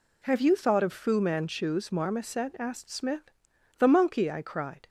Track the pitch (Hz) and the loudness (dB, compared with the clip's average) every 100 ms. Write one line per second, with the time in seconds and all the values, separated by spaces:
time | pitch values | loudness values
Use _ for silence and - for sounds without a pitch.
0 | _ _ - 254 277 392 247 202 190 - | _ _ -2 2 4 2 4 2 0 -2
1 | - 220 185 160 160 - 160 160 - 180 | 0 2 2 0 -4 -4 -4 -4 -4 -4
2 | 165 220 220 240 262 - 240 240 - - | -2 -4 -6 -6 -6 -6 -8 -10 -14 -8
3 | 254 302 _ _ _ _ _ _ 247 330 | -6 -6 _ _ _ _ _ _ 6 6
4 | 359 - 160 156 - 165 139 - - | 4 0 -2 -4 -8 -8 -8 -12 -20